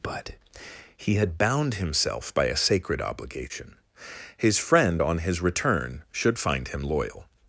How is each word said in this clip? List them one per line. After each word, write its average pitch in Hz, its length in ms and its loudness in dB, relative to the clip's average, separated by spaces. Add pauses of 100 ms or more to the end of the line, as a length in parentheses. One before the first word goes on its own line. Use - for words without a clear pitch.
But - 300 -8 (640)
he - 180 0
had 104 220 2
bound 127 380 2
himself 76 580 -2
by 71 120 4
a 62 120 0
sacred 87 440 0
obligation. 62 760 -8 (600)
His 110 220 4
friend 98 440 4
on 82 180 2
his 85 220 -2
return 78 720 0
should - 280 2
find 67 300 -2
him 69 120 -4
loyal. 71 440 -2 (220)